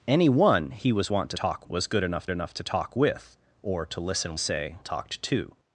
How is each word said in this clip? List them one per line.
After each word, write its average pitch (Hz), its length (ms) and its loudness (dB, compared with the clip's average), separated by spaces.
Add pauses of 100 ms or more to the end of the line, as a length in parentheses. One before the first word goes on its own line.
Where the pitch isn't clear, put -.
Any 156 220 6
one, 123 420 4
he 127 200 0
was 101 200 0
wont 95 220 0
to 90 60 -6
talk, 87 340 -4
was 90 200 -4
good 101 160 0
enough 87 260 -4
enough 87 260 -4
to - 80 -10
talk - 320 -4
with, - 420 -2 (240)
or 87 240 -4
to - 160 -8
listen 85 360 -4
say 76 420 -4
talked - 460 -8
to. 90 320 -4 (180)